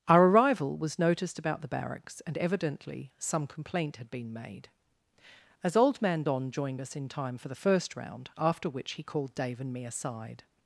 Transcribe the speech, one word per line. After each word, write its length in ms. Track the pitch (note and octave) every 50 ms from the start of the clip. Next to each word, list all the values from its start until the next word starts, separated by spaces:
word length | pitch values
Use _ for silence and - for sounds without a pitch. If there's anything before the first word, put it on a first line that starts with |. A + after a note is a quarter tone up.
| _
Our 180 | - E3 F3 F3+
arrival 520 | F#3 F#3+ A3 B3+ C#4 C4 F#3+ D3 C3+ D3+
was 220 | D#3 D#3 D#3 - -
noticed 400 | E3+ E3+ E3+ - F#3 E3+ - -
about 220 | D#3 D#3+ D3+ -
the 60 | C#3+
barracks, 540 | B2 - C3 C3 B2 - - _ - - -
and 160 | - - C#3
evidently 720 | - - F3 G3 - - D3+ C#3+ - - D#3 D3 C3 C#3 C3+ _
some 300 | _ - - - D#3 D3
complaint 500 | - - - D3+ - - F3+ D#3+ D3 -
had 120 | - A#2+ A2+
been 240 | - B2+ A#2 A2+ A2+
made, 360 | A2+ A#2+ - G3 F3 C3 _ _ _ _ _ _ _ _ _ _ _ _ - - - _ _ _ _ -
as 120 | F3+ -
old 260 | A3 B3 C#4+ C4 -
man 220 | A3 F#3+ E3+ D#3+
Don 300 | C#3+ D3+ C3+ C3 C3 C3
joined 300 | A#2+ D3+ C#3 C#3 C3 C3
us 160 | C3+ - -
in 140 | D3+ C#3 B2+
time 280 | - D3 C3+ B2+ B2
for 120 | B2 - C3+
the 60 | C3
first 420 | - - G3+ F#3+ F3+ - - -
round, 340 | C3 B2 - - A#2+ B2+ - _
after 320 | - D#3 D#3+ D#3+ - - F3
which 240 | C3 C3 - -
he 100 | - -
called 320 | D3+ - - D#3 C#3 C3 _
Dave 240 | - C3+ B2 B2 A#2
and 140 | C3+ C3
me 120 | B2 B2+ B2
aside. 600 | A#2 - - - C#3 A#2 A2+ A2 A2+ A#2+ A#2+ _ _ _ _ _